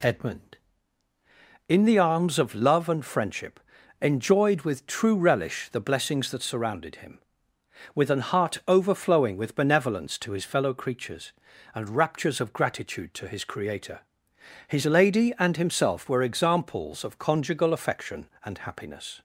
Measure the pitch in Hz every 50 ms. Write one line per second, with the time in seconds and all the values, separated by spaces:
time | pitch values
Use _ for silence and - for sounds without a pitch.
0 | - 123 113 - - 120 101 - - _ - _ _ _ _ _ _ _ _ _
1 | _ _ _ _ _ _ _ _ - _ - _ _ - 160 190 208 226 226 202
2 | 180 165 165 165 175 175 135 - 139 110 - 104 117 135 156 170 165 170 165 156
3 | 127 - - 139 110 92 - - - - _ - _ _ _ - - _ _ _
4 | - 147 147 127 - - 196 196 208 208 202 156 - 160 139 123 _ - - -
5 | - 226 220 190 170 175 143 104 82 80 - - - - - 117 101 - 139 135
6 | - - 156 139 123 - - 123 - - - 120 117 110 104 85 80 78 - -
7 | - 78 - - _ _ _ _ _ _ _ _ _ _ _ - - - _ 147
8 | 143 131 143 135 123 - - 185 175 160 - - _ - 185 190 180 196 185 -
9 | - - 170 156 131 110 95 92 110 107 - - 143 139 147 151 127 131 104 90
10 | 76 71 - - - - 101 98 - - - 139 139 139 127 - - 135 120 -
11 | - - 85 - - - _ _ _ _ - - - - - 113 110 101 110 139
12 | 160 151 - - - - - - 127 107 _ - 143 127 - - 104 - - -
13 | 87 - _ - - 92 95 95 - - - 104 101 104 104 95 - - 82 -
14 | _ _ _ _ _ _ _ _ - - - - - _ - 143 127 151 151 170
15 | 190 202 180 220 233 240 233 - 180 180 170 143 175 175 - - 156 110 87 85
16 | - - 135 127 127 123 107 - 175 165 175 175 - - - 98 80 76 78 -
17 | - 110 - _ - - 156 156 135 - 165 147 170 165 165 143 - - - -
18 | - - - 76 - _ _ _ - 107 95 - - 92 87 - - 76 73 -
19 | - - - -